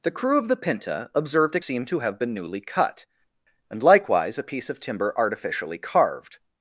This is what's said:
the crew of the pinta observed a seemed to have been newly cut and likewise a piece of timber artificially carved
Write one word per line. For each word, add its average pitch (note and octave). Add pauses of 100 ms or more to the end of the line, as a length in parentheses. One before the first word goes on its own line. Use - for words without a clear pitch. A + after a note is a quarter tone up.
the E3
crew C4+
of A3+
the B3
pinta G#2
observed D#3
a F#3
seemed B2
to F3+
have A2
been A#2+
newly F#2+
cut - (640)
and A2
likewise A2+
a C3
piece C3
of C3+
timber G#2
artificially G2
carved F2 (220)